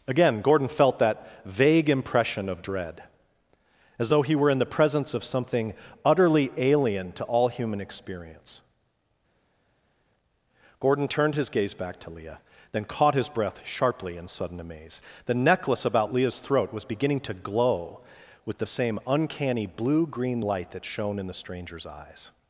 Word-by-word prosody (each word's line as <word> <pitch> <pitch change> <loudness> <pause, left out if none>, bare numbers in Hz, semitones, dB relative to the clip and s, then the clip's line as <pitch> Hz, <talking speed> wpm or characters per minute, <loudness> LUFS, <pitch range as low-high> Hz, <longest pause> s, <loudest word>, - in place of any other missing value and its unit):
Again 135 -5 +4
Gordon 140 +1 +5
felt 145 -2 +3
that 110 0 -1
vague 145 +11 +4
impression 120 -7 +1
of 90 -2 -7
dread, 90 -3 -7 1.0
as 120 - -1
though 150 -1 +5
he 155 +2 +1
were 145 0 +4
in 135 -2 +2
the 125 - +3
presence 150 -3 +1
of 120 - -3
something 120 -4 -3 0.3
utterly 155 -3 +5
alien 125 -9 +2
to - - -8
all 120 +1 +3
human 115 -4 -5
experience. 90 -5 -13 2.2
Gordon 140 +1 +2
turned 150 +1 +1
his 145 -7 -1
gaze 100 - -1
back 90 -1 -9
to - - -15
Leah, 80 -1 -16 0.3
then 110 - -3
caught 150 +6 +3
his 135 +1 0
breath 105 -9 -3
sharply 90 -2 -2
in 85 +1 -14
sudden 90 -1 -8
amaze. 80 -1 -14 0.3
The 120 - 0
necklace 180 +9 +2
about 105 +1 +2
Leah's 125 -2 0
throat 135 -4 0
was 105 -1 -8
beginning 140 +5 -1
to 130 -6 -7
glow 100 -1 -2 0.4
with - - -8
the - - -3
same 115 -4 -2
uncanny 135 -5 -1
blue 135 - 0
green 125 -4 -4
light 100 -4 -3
that - - -12
shone 105 -1 -5
in 95 - -7
the 90 - -10
stranger's 85 -2 -11
eyes! 75 -2 -14
120 Hz, 160 wpm, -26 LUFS, 95-140 Hz, 2.2 s, Gordon